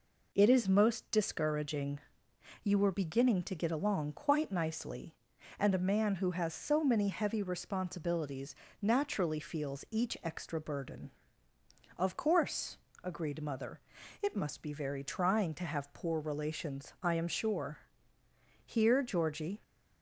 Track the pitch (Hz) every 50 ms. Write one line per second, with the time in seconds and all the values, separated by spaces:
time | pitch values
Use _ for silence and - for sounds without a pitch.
0 | _ _ _ _ _ _ _ 190 202 214 262 254 208 190 190 196 208 233 220 -
1 | _ _ - 214 196 - - - 156 156 151 151 151 147 - 143 139 143 143 143
2 | - _ _ _ _ _ _ _ _ - - - _ 202 202 196 202 196 185 196
3 | 185 160 - 220 254 254 214 180 175 - 185 156 175 160 165 151 180 208 208 165
4 | 147 147 147 - - - 277 294 311 - 196 180 160 160 156 - - 127 123 127
5 | 127 160 _ _ _ _ _ _ - - - - - 208 190 180 180 185 202 214
6 | 220 208 196 165 190 180 160 185 175 165 - - - - 294 311 320 269 240 208
7 | 202 202 165 - 214 208 220 214 202 180 180 - - _ 202 185 190 175 - 170
8 | 151 175 175 165 156 139 139 131 135 - - - - - - _ - 202 233 262
9 | 294 - - - 185 156 156 156 - - - 156 147 139 139 143 - _ - 220
10 | 247 233 - - - 165 - - - - - 156 156 - 147 139 135 143 131 127
11 | 147 143 _ _ _ _ _ _ _ _ _ _ _ _ - _ - - - -
12 | 185 190 - - - 302 339 359 277 240 - - - - - - _ _ _ -
13 | - 180 160 - 165 151 143 151 147 151 135 139 135 113 - - _ _ - -
14 | - - - - - 403 403 214 170 143 - - - 151 147 143 147 135 143 139
15 | 139 - - - 180 180 202 220 196 160 151 - 175 151 156 147 143 - _ -
16 | - 170 165 156 147 156 147 147 147 151 156 - - 147 135 139 - - - _
17 | - 175 170 165 165 170 - - - 220 208 170 139 147 156 - - _ _ _
18 | _ _ _ _ _ _ _ _ _ _ _ _ _ - - 226 214 226 247 277
19 | 269 247 - 175 160 160 143 - 151 165 202 - _ _ _ _ _ _ _ _